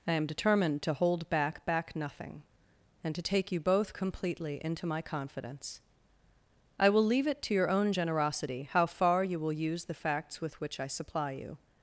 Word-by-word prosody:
"I 165 - +3
am 155 -1 +2
determined 160 -1 +2
to 155 0 0
hold 175 +2 +1
back 155 -1 0
back 165 0 -1
nothing, 145 -4 -8 0.6
and 160 - -2
to 175 - -5
take 195 +2 0
you 180 - 0
both 190 +5 +2
completely 175 -5 -4
into 165 +2 -4
my 160 0 -2
confidence. 140 -4 -8 1.0
I 195 - +8
will 215 +2 +6
leave 255 +6 +3
it 290 -1 -1
to - - -1
your 185 -3 +4
own 200 +2 +3
generosity 150 -6 -1
how 175 -1 +5
far 180 +2 +3
you 180 -3 -2
will 155 0 -1
use 160 +2 -3
the 170 - -6
facts 150 0 -3
with 160 -2 -6
which 150 -2 -6
I 135 - -4
supply 150 0 -4
you." - - -10
165 Hz, 190 wpm, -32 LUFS, 150-185 Hz, 1.0 s, I